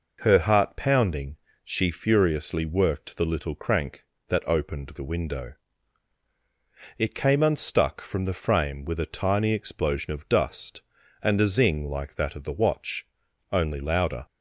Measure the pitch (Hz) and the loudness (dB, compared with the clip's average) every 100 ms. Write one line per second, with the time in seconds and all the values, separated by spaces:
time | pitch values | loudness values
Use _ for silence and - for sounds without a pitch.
0 | _ _ 110 95 104 104 - - 139 135 | _ _ 4 4 6 4 4 -2 2 2
1 | 104 76 69 71 _ _ - - 90 - | 2 -2 -8 -12 _ _ -10 0 0 0
2 | 110 107 90 76 - 82 80 87 92 71 | 2 4 4 0 -2 -4 -2 0 0 0
3 | - - 82 80 78 73 - 101 69 - | -8 -4 -2 -2 -4 -6 -2 -2 -2 -12
4 | _ _ _ 90 - 82 73 71 67 - | _ _ _ -2 2 0 0 -8 -8 -10
5 | 69 85 80 69 60 - _ _ _ _ | -6 -4 -4 -6 -10 -16 _ _ _ _
6 | _ _ _ _ _ _ _ _ - - | _ _ _ _ _ _ _ _ -20 -4
7 | 117 - 139 143 156 156 - - 69 - | -4 0 2 4 2 2 0 2 2 -2
8 | - 98 92 90 - 95 73 69 71 82 | -6 -4 -4 -4 0 2 0 -6 -6 -4
9 | 80 - 95 101 110 107 - - 76 71 | -4 -2 0 2 0 -2 -4 -2 -2 -2
10 | - 76 - 110 73 - - - _ _ | -4 -8 0 0 0 -8 -14 -16 _ _
11 | _ _ 107 101 104 98 113 76 73 71 | _ _ -2 2 2 4 2 2 -4 -6
12 | 71 - 71 76 71 73 110 - - - | -8 -4 -4 -4 -10 0 0 0 -8 -10
13 | - _ _ _ _ 95 80 71 73 85 | -12 _ _ _ _ -2 0 -2 -2 0
14 | 87 62 - _ | 0 -4 -12 _